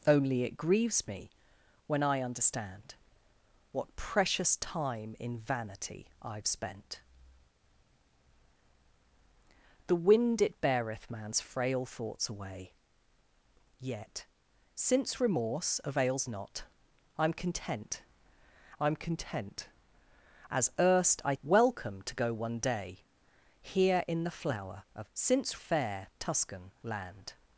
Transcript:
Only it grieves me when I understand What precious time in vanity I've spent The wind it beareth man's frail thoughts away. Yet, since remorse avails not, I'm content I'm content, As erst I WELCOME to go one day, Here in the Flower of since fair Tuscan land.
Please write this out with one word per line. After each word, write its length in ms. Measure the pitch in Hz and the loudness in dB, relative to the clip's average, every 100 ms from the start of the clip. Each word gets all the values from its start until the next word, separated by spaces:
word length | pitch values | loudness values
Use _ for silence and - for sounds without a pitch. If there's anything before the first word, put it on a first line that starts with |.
| - | 8
Only 380 | 147 135 127 | 6 6 2
it 120 | 123 - | 0 -2
grieves 500 | 156 208 233 - - | 2 4 4 0 -2
me 240 | 196 - _ _ _ _ _ | -10 -12 _ _ _ _ _
when 160 | - 147 | -2 0
I 220 | 143 139 | 2 2
understand 720 | 123 123 - 127 101 98 - - _ _ _ _ _ _ _ | -2 0 -2 -2 -8 -12 -18 -20 _ _ _ _ _ _ _
What 240 | 131 - | -6 -6
precious 640 | - - 208 185 - 175 - | -10 0 2 2 2 0 -2
time 580 | - 175 143 113 110 110 | -4 -2 -2 -2 -8 -8
in 180 | 120 117 | -6 -6
vanity 720 | 110 127 107 98 - 95 - _ | -4 -4 -4 -10 -10 -12 -16 _
I've 240 | - 107 - | -10 -6 -6
spent 540 | - 101 98 - - - - - - - _ _ _ _ _ _ _ _ _ _ _ _ _ _ _ _ _ _ _ _ - - - | -4 -6 -8 -16 -18 -18 -20 -20 -20 -20 _ _ _ _ _ _ _ _ _ _ _ _ _ _ _ _ _ _ _ _ -20 -20 -20
The 100 | - | 2
wind 460 | 175 170 220 240 226 | 4 8 8 8 4
it 180 | 202 - | 2 2
beareth 520 | 143 127 113 110 - | 2 2 0 -8 -10
man's 280 | 113 107 - | -10 -4 -6
frail 460 | - 131 127 131 | -4 -2 0 0
thoughts 440 | 127 - 110 - - | -2 -6 -8 -4 -6
away. 420 | 104 95 92 92 _ _ _ _ _ _ _ _ _ _ _ | -6 -10 -10 -14 _ _ _ _ _ _ _ _ _ _ _
Yet, 460 | 127 113 - - - _ _ _ _ | -8 -8 -10 -14 -16 _ _ _ _
since 480 | - - 262 - - | -6 0 0 0 -2
remorse 580 | 240 156 113 139 - - | 0 2 0 -2 -2 -4
avails 440 | 147 139 131 135 - | -2 0 2 0 -4
not, 360 | 101 101 - - _ _ _ _ - | -6 -8 -12 -14 _ _ _ _ 0
I'm 140 | 160 | 0
content 680 | - 175 - - 120 107 - - _ - _ - - - - | 0 -4 -4 -6 -6 -6 -12 -12 _ -20 _ -20 -20 -20 -2
I'm 140 | 147 151 | 0 0
content, 720 | - 165 - 143 98 - - _ _ - _ - - - - | -2 -4 -4 -6 -6 -12 -14 _ _ -20 _ -20 -20 -20 -4
As 200 | - - - | -2 0 4
erst 440 | 180 185 180 - | 6 6 4 0
I 120 | - 139 | 0 -2
WELCOME 580 | 139 202 254 240 110 95 | 4 6 6 2 -8 -8
to 140 | - - | -8 -2
go 180 | 120 | -2
one 260 | 113 117 117 | 0 -4 -2
day, 380 | 131 113 95 92 _ _ _ _ _ _ | -2 -2 -4 -12 _ _ _ _ _ _
Here 420 | - 196 185 180 - | -4 2 4 4 0
in 200 | 165 165 | -2 -2
the 120 | - | -2
Flower 460 | 156 110 95 95 - | -4 -2 -6 -12 -14
of 160 | - - | -14 -10
since 480 | - - 262 - | -6 2 2 2
fair 540 | - - 160 117 98 95 _ | -8 0 0 2 -4 -8 _
Tuscan 540 | - 151 - 95 92 _ | -4 -2 -4 -8 -12 _
land. 520 | 117 104 92 98 95 - _ | -6 -6 -8 -12 -16 -18 _